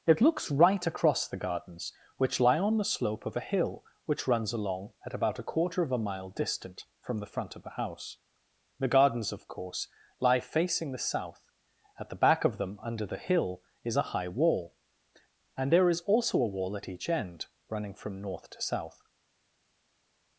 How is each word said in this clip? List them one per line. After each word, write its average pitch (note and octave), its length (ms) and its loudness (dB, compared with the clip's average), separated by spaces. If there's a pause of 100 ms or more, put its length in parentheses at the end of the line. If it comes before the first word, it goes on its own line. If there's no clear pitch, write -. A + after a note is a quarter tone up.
It D#3+ 140 6
looks D#4+ 280 4
right F3 380 6
across - 400 2
the G2+ 100 -6
gardens, F2+ 560 -6 (240)
which - 220 0
lie B2+ 180 6
on G#3+ 200 2
the G#3 80 0
slope A2 400 -2
of - 120 -4
a A#2+ 100 -4
hill C3 360 0 (220)
which - 220 -2
runs A#2 240 2
along G2+ 420 -4 (120)
at - 80 -6
about - 240 -2
a A2 60 -8
quarter F3 400 0
of C3+ 80 -2
a B2+ 60 2
mile F#2+ 340 -4
distant - 540 -6 (160)
from A2+ 180 -2
the G2+ 80 -6
front - 280 -6
of E2+ 60 -14
the - 100 -12
house. - 460 -6 (600)
The C3+ 80 0
gardens, B2+ 440 4
of G2+ 160 -10
course, - 420 -8 (300)
lie B2+ 200 4
facing E3 520 -2
the B2+ 60 -6
south. - 540 -6 (480)
At G#2+ 100 -8
the - 60 -6
back C3+ 280 4
of A2 140 2
them, G2 240 -4
under A2+ 240 -2
the F#2+ 140 -6
hill, A2 420 0 (220)
is A#2 120 -2
a C3+ 160 0
high F2+ 160 -2
wall; G2 460 0 (840)
and C3+ 160 0
there F3+ 180 6
is E3 120 0
also G3+ 400 2
a A#2+ 60 2
wall G2 280 -2
at G2 140 -8
each F#2 180 -8
end, A2 380 -4 (240)
running G#2 240 -4
from G2 280 -8
north G2 280 -6
to - 120 -14
south. E2+ 420 -6 (1400)